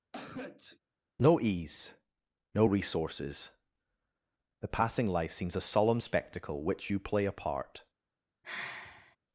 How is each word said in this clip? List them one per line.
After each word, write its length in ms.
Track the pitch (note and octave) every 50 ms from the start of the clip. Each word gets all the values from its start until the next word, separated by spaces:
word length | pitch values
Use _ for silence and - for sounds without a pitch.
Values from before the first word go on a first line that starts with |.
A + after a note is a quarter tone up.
| _ _ - - - - - B3+ C4+ D4 - - - - - _ _ _ _ _ _ _ _ -
No 180 | A#2+ D3+ E3+ D3+
ease, 540 | A#2 A2 F#2+ F2 E2 D#2 - - - - - _ _ _ _ _ _ _ _ _ _ _ _
no 100 | G2+
resources; 880 | A2 G#2+ G2 G2+ F2+ - - E2+ D#2+ D#2 - - C#2 C#2+ C#2+ - - - _ _ _ _ _ _ _ _ _ _ _ _ _ _ _ _ _ _ _ _ _ _
the 80 | - -
passing 400 | - - A2+ A2+ - - A#2+ G2+
life 240 | F2+ E2+ E2 D#2+
seems 240 | - - G2 F2 -
a 120 | F#2+ - -
solemn 320 | - G#2+ G#2+ A2+ A#2 A#2
spectacle 640 | - - - F2+ - - - F2 - - D#2 C#2+
which 280 | D2+ F2 F#2 - - -
you 100 | G2+ G2
play 260 | G2 - - G#2 G2+
a 60 | G2
part. 540 | - - - E2+ C#2+ C2 - - _ - - _ _ _ _ _ _ _ _ _ _ _ _ - - - - - - - - - - - - - _ _ _ _